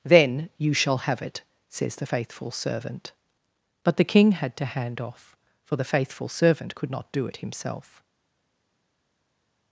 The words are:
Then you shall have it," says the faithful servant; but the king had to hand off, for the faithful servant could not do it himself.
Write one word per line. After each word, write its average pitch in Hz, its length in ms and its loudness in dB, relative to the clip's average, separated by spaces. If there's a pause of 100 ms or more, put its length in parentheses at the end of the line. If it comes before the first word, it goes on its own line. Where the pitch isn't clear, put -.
Then 147 520 6
you 151 160 2
shall 135 320 0
have 127 160 -2
it," - 220 -12 (260)
says - 280 -6
the 143 100 -6
faithful 120 480 -6
servant; 120 580 -8 (720)
but 170 140 2
the 180 80 4
king 214 260 6
had 147 260 -2
to 143 80 -4
hand 120 360 -6
off, - 360 -12 (280)
for - 100 -4
the 127 80 -2
faithful - 460 -2
servant 165 480 2
could 131 180 -6
not - 220 -8
do 131 140 -2
it - 100 -10
himself. - 640 -10 (1700)